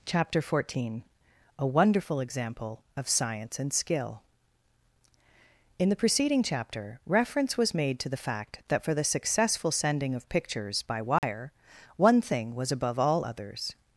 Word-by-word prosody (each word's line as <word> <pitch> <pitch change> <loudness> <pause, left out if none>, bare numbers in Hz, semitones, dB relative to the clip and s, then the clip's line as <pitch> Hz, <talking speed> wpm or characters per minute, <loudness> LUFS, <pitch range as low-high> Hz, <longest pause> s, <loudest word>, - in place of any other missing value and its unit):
CHAPTER 165 -1 +1
fourteen 125 -6 -3 0.6
A 135 - 0
WONDERFUL 165 +1 +3
EXAMPLE 120 -3 -7 0.2
OF 135 -2 -6
SCIENCE 110 +1 0
AND 140 +1 -4
SKILL 130 -9 -1 1.6
In 180 +1 +3
the 205 - +3
preceding 270 +6 +4
chapter 115 - -5
reference 245 - +2
was 230 -5 +2
made 135 -5 -1
to 150 - -4
the 135 - -4
fact 105 -5 -7
that - - 0
for 160 - 0
the 150 - 0
successful 215 0 +2
sending 145 -2 0
of 120 0 -9
pictures 105 - -2
"by 115 -1 -5
wire" 125 0 -1 0.5
one 230 +6 +7
thing 115 - -4
was 130 +2 -2
above 125 -3 -2
all 150 +6 +3
others. 110 0 -7
135 Hz, 145 wpm, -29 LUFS, 115-170 Hz, 1.6 s, one